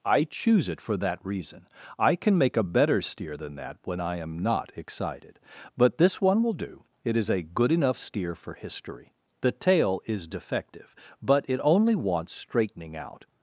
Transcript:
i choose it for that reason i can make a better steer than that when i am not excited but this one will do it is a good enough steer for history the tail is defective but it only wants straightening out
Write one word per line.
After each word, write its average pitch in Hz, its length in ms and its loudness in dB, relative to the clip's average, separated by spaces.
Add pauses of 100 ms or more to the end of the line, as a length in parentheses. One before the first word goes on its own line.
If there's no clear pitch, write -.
i 110 200 4
choose 185 440 2
it 82 140 -4
for 104 160 -2
that 90 260 -2
reason 95 420 -6 (340)
i 120 160 4
can 196 220 2
make 131 200 4
a 110 60 2
better 110 400 2
steer 78 360 -8
than 73 180 -10
that 67 280 -10
when 90 160 -4
i 87 180 -4
am 80 220 -6
not 95 360 -2
excited - 640 -10 (380)
but 123 200 4
this 180 240 2
one 196 220 4
will 233 100 0
do - 300 -10 (200)
it 113 140 0
is 107 120 0
a 95 140 0
good 117 280 0
enough 151 260 2
steer 87 380 -6
for - 180 -14
history - 600 -14 (280)
the 127 100 2
tail 120 540 2
is 101 220 -4
defective - 680 -8 (260)
but 139 280 2
it 127 140 -2
only 214 320 4
wants 98 380 -2
straightening 87 640 -4
out - 300 -12 (180)